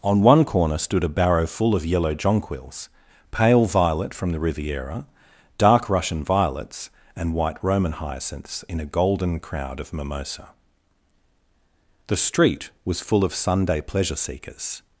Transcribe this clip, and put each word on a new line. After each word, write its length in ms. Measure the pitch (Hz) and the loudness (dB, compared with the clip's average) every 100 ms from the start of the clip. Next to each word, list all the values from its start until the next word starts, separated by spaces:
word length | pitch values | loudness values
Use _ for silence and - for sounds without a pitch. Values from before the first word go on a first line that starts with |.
On 180 | 101 101 | 2 6
one 240 | 107 151 | 8 8
corner 320 | 151 98 80 78 | 6 2 0 0
stood 260 | - 92 | 0 0
a 60 | 80 | 0
barrow 360 | 76 90 85 | 0 2 2
full 300 | 82 - 113 | 0 0 0
of 100 | 101 | 0
yellow 300 | 80 90 80 | 0 0 0
jonquils, 760 | 76 98 104 87 69 67 - - _ _ _ _ | 0 0 0 -2 -10 -12 -16 -18 _ _ _ _
pale 360 | - 113 120 | 0 4 6
violet 480 | 110 95 87 80 - | 4 2 2 0 -4
from 180 | - 90 | -4 -4
the 80 | 80 | -2
Riviera, 680 | 82 76 73 69 67 85 143 _ _ _ _ - | -2 -2 -6 -6 -8 -10 -12 _ _ _ _ 4
dark 320 | 104 117 - | 6 6 2
Russian 340 | 92 - 80 | -2 0 -4
violets, 640 | 76 95 85 67 - - - _ _ | 0 2 0 -4 -12 -16 -18 _ _
and 200 | - 85 | -6 -4
white 220 | 82 80 76 | -2 -2 -2
Roman 320 | 92 98 87 | 0 0 0
hyacinths 720 | 73 76 67 - 71 - - - | -4 -8 -8 -10 -12 -12 -14 -8
in 120 | 85 | -8
a 60 | |
golden 540 | 73 - 92 98 92 82 | -4 0 2 2 -2 -2
crowd 400 | - 78 67 65 | -6 -8 -6 -8
of 140 | 73 | -8
mimosa. 560 | 78 71 71 69 - - _ _ _ _ _ _ _ _ _ _ _ _ _ _ _ - | -8 -6 -8 -8 -12 -18 _ _ _ _ _ _ _ _ _ _ _ _ _ _ _ -4
The 100 | 101 | 0
street 540 | - - 156 67 - _ | 0 4 4 2 -10 _
was 160 | - 87 | -6 -6
full 240 | - 104 | 0 2
of 120 | 95 | 2
Sunday 440 | - - 92 90 78 | 0 0 0 2 -2
pleasure 360 | - 101 95 | -2 -2 -2
seekers. 680 | 76 - 67 - - - - _ _ | -4 -6 -8 -14 -12 -12 -12 _ _